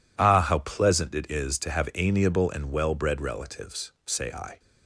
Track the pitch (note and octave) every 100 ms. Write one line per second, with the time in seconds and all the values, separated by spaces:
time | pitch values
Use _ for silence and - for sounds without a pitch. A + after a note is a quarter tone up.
0 | _ - G2+ G2 E2 D#2 - - G2+ E2
1 | D2 D2+ D2 D2+ C2+ C2+ - D#2+ E2 -
2 | F#2 G2 G2 F2+ F2+ D#2 C#2+ D2 D#2 D2
3 | D2+ C#2+ C#2 A1 - - G1+ - - _
4 | - - B1+ - - - _ _